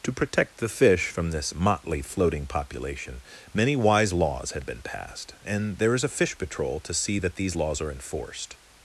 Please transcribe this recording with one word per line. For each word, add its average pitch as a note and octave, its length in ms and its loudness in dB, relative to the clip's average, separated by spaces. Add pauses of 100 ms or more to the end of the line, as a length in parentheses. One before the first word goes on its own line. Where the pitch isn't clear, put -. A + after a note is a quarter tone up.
To - 80 0
protect - 460 0
the A2+ 120 -2
fish G2 400 6
from E2+ 200 -2
this D#2 240 -4
motley E2+ 480 0
floating D2+ 460 0
population C2+ 760 -6 (300)
many B2 240 2
wise G#2+ 380 6
laws D#2 380 0
had - 120 -6
been A1+ 180 -10
passed, - 520 -12 (100)
and G#2 340 -4
there A2+ 160 4
is B2+ 100 0
a C#3+ 40 0
fish - 300 -2
patrol C#2+ 420 -4
to - 140 -8
see G2+ 240 -2
that F2+ 180 -2
these F#2 220 -2
laws D#2 260 -2
are D#2 100 -4
enforced. - 680 -10 (260)